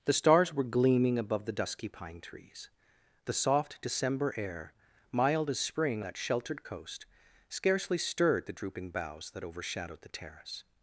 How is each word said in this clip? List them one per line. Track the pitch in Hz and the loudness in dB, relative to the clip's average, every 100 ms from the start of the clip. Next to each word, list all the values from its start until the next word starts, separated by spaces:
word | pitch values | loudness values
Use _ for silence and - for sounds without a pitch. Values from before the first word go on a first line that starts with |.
The | - | 2
stars | 139 160 165 180 | 4 8 8 6
were | 143 | 0
gleaming | 127 117 131 127 123 120 | 2 4 6 6 6 2
above | 104 107 | 0 -2
the | 104 | -2
dusky | 104 95 - 107 | -4 -4 -4 -10
pine | - 87 85 | -10 -12 -12
trees. | - - - - - _ _ _ _ _ | -14 -16 -16 -20 -20 _ _ _ _ _
The | - | -4
soft | - 139 143 151 - | 0 4 2 2 -8
December | 123 - 131 135 143 | -6 -2 -2 0 -2
air, | - 98 85 80 _ _ _ _ | -2 -6 -6 -12 _ _ _ _
mild | 123 135 156 147 | 2 2 2 0
as | 127 | -2
spring | - - 156 107 | -4 0 0 -2
that | 98 - | -6 -8
sheltered | - 123 - - | -2 -2 -2 -10
coast, | - 85 78 - - _ _ _ _ | -8 -12 -10 -16 -18 _ _ _ _
scarcely | - 190 190 - 175 | -2 2 2 0 -4
stirred | - - 175 104 - | -4 2 4 4 -2
the | |
drooping | 98 98 - 92 | -8 -6 -6 -6
boughs | 87 80 78 - | -6 -6 -10 -12
that | 95 | -10
overshadowed | 87 82 - 95 85 80 | -8 -8 -8 -8 -8 -12
the | - | -14
terrace. | - 80 78 - - _ _ | -14 -14 -16 -16 -16 _ _